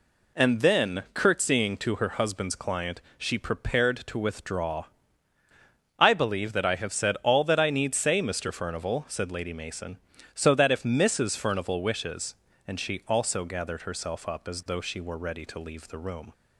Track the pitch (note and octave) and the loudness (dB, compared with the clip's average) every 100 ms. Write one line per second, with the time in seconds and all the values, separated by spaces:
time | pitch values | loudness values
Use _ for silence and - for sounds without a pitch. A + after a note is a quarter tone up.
0 | _ _ _ - B2+ A2+ D3+ G3+ G#2 F2+ | _ _ _ 4 4 6 4 4 2 -2
1 | - - G3 F3 - C3 G#2+ G2 - G#2 | -6 2 4 4 2 2 2 0 -2 0
2 | G2+ - A2 G2 F#2+ - - F2+ F2 F2 | -2 0 -2 -2 -6 -4 -4 -2 -4 -8
3 | - _ - A#2 - - - B2 B2 B2 | -14 _ -4 -4 -2 -4 0 2 2 0
4 | - A#2 G#2+ - - F#2 E2 D#2+ - _ | -6 -4 -4 -4 -6 -2 -2 -4 -10 _
5 | _ _ _ _ _ _ _ _ _ - | _ _ _ _ _ _ _ _ _ 6
6 | F#3 G3+ A#2+ G2 G#2+ G#2 F#2 F2+ G#2 - | 6 6 2 0 0 0 2 0 -2 0
7 | G#2 G2+ A#2+ C3 D3+ D#3 D#3 C#3 C#3 - | 0 2 4 4 4 2 2 2 0 0
8 | D3 F#3 C#3 F#2 F#2 - F2 E2 F2+ C3 | 0 0 0 -4 -6 -4 -6 -4 -2 -4
9 | D3 - F2+ F2 F2 D#2+ D#2+ - F2 F#2 | -4 -6 -4 -4 -6 -8 -10 -10 -12 -14
10 | _ - - - D3+ C#3 C#3 B2+ A#2+ B2+ | _ -20 -18 2 4 6 4 4 2 4
11 | G#3+ - A2 - G#2+ F#2+ F2+ F2+ G2 A2 | 4 2 -2 0 0 0 0 0 0 -2
12 | E2+ E2+ - - _ _ - F#2 - G2 | -6 -8 -10 -12 _ _ -10 -8 -6 -6
13 | - G2 G#2 G2+ F2 F2+ E2+ E2 - F2 | 0 0 2 -4 -4 -4 -4 -6 -6 -6
14 | F2 E2 - E2 - F2+ - F2 - G2 | -6 -6 -6 -8 -8 -8 -4 -4 -4 -8
15 | F2 E2 E2+ E2 D#2 - E2 D#2+ - D#2+ | -8 -6 -6 -6 -10 -10 -10 -12 -12 -10
16 | F#2 E2+ D2 - _ | -8 -8 -12 -20 _